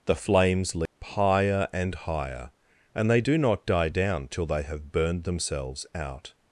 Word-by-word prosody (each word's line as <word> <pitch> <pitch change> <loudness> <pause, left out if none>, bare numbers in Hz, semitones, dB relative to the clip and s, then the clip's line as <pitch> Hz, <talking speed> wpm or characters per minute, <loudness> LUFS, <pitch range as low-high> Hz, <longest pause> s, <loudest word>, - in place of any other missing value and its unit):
The - - +3
flames 95 -2 +3
leap 80 -2 -6
higher 100 0 +2
and 90 +1 -2
higher, 70 -6 -6 0.4
and 110 0 +1
they 115 +1 +6
do 140 +7 +3
not 110 - +2
die 85 -2 +2
down 90 -4 -1
till - - -4
they 75 0 -1
have 75 -1 -10
burned 85 +1 0
themselves 75 -6 -4
out. 70 -6 -9
90 Hz, 165 wpm, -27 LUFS, 75-100 Hz, 0.4 s, they